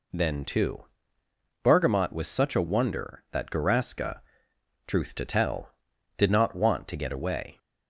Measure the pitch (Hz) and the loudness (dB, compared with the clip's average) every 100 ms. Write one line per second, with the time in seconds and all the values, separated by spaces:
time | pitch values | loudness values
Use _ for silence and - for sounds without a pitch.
0 | _ 85 82 73 67 110 80 - - _ | _ 0 0 0 -2 0 0 -2 -14 _
1 | _ _ _ _ _ _ 120 170 170 101 | _ _ _ _ _ _ 4 4 4 2
2 | 90 80 78 - 143 110 82 104 127 71 | 0 -2 -2 0 0 0 0 0 0 -4
3 | - - _ 69 - 80 80 120 - - | -8 -14 _ -6 -4 -2 2 0 -2 -6
4 | 55 - _ _ _ _ _ _ - 92 | -6 -8 _ _ _ _ _ _ -2 -2
5 | 76 - 65 107 92 50 - _ _ _ | -2 -6 -2 0 0 -2 -10 _ _ _
6 | _ - 98 107 113 90 110 69 - 78 | _ 0 4 4 2 2 2 2 -4 -6
7 | 69 67 87 67 - - _ _ | -4 -4 -4 -4 -6 -16 _ _